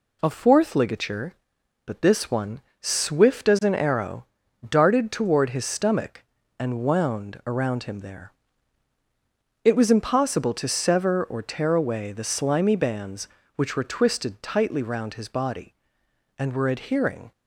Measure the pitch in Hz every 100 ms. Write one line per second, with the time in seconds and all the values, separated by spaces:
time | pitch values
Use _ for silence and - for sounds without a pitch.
0 | _ _ 160 - 240 285 320 151 117 110
1 | - 104 151 _ _ _ _ _ - 107
2 | 170 214 - 117 101 110 _ _ - -
3 | - 151 233 - - 202 202 190 147 123
4 | 95 120 - _ _ _ 120 151 165 247
5 | 226 - 214 147 135 127 - - 208 185
6 | - - _ _ _ - 127 120 123 175
7 | 156 110 101 98 - 123 131 123 - 104
8 | 98 92 92 _ _ _ _ _ _ _
9 | _ _ _ _ _ _ 226 214 220 226
10 | - 262 277 - 123 117 135 - - 180
11 | 185 185 - 117 - - 156 165 135 110
12 | 104 101 107 - 139 147 202 208 139 107
13 | 98 98 - _ _ - 139 - 127 -
14 | 240 - 123 101 - 208 226 147 113 117
15 | 110 113 104 127 131 90 - _ _ _
16 | _ _ _ - 139 127 135 127 - 277
17 | 208 - - _